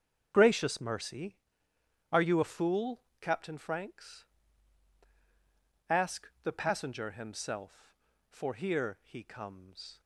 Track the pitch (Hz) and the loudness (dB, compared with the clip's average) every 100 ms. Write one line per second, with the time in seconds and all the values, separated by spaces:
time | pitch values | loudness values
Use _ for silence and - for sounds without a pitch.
0 | _ _ _ 202 226 - 147 - 120 110 | _ _ _ 8 8 8 -2 -4 -4 -4
1 | - 120 190 _ _ _ _ _ _ _ | -6 -10 -12 _ _ _ _ _ _ _
2 | _ 170 170 170 151 - 170 190 240 233 | _ 4 6 4 2 0 0 2 -2 -6
3 | _ _ - 160 - 156 - 165 214 - | _ _ -4 -4 -4 -12 -6 -6 -6 -16
4 | - - - _ _ _ _ _ _ _ | -20 -20 -20 _ _ _ _ _ _ _
5 | _ _ _ _ _ _ _ _ - 170 | _ _ _ _ _ _ _ _ 0 2
6 | 180 - - _ 160 - - 196 139 123 | 2 -6 -14 _ -8 -2 -2 0 -4 -6
7 | 107 101 110 104 - 107 95 - - _ | -8 -8 -10 -8 -6 -6 -8 -18 -20 _
8 | _ _ _ - 143 107 190 160 117 95 | _ _ _ -6 -6 -4 -2 0 0 -6
9 | _ 123 - - 104 95 92 92 - - | _ -14 -12 -12 -12 -12 -18 -16 -16 -18